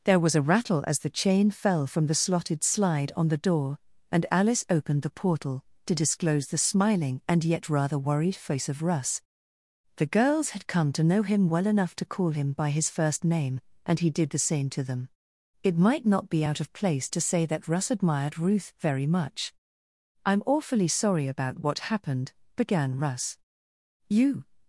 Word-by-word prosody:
There 190 -2 +6
was 165 -2 +3
a 155 - +5
rattle 175 - +2
as 150 -3 +1
the 150 - -5
chain 200 +1 +3
fell 190 -7 0
from 155 +3 0
the 160 - 0
slotted 170 -2 +1
slide 160 -9 +2
on 165 -2 +1
the 160 0 +1
door, 145 -4 -1 0.3
and 170 0 +2
Alice 205 +8 +3
opened 150 -4 0
the 155 - -6
portal, 145 -8 -2 0.2
to 190 - 0
disclose 155 -3 +1
the 165 - -5
smiling 190 -9 +2
and 170 -2 +2
yet 165 0 -1
rather 145 0 0
worried 145 +7 0
face 145 -8 -4
of 145 0 -6
Russ. 160 -8 -1 0.8
The 155 - 0
girls 280 - +3
had 205 -2 -11
come 165 -5 +1
to 160 - 0
know 180 +7 +4
him 200 -3 +2
well 170 +5 +1
enough 195 -5 +1
to 190 - -5
call 180 -4 -2
him 140 -2 -2
by 150 +1 -2
his 155 +1 +1
first 155 +1 -1
name, 150 -7 0 0.2
and 170 -2 +1
he 170 -1 +2
did 155 -1 -1
the 155 - -2
same 135 -1 +1
to 140 - -4
them. 130 -1 -7 0.5
It 190 -4 +1
might 225 - +4
not 195 -1 +2
be 160 -2 +1
out 150 0 -1
of 150 - -9
place 155 -11 -2
to 175 - -2
say 170 +1 +2
that 155 -1 -4
Russ 175 +7 0
admired 160 - 0
Ruth 190 +3 0
very 140 -4 -1
much. 165 -3 -2 0.7
"I'm 200 +1 +2
awfully 265 - +1
sorry 165 - +1
about 130 0 -5
what 150 +5 -3
happened," 140 -12 -3 0.2
began 160 - 0
Russ. 135 -4 -3 0.7
"You 250 +6 +2
165 Hz, 190 wpm, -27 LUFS, 145-190 Hz, 0.8 s, There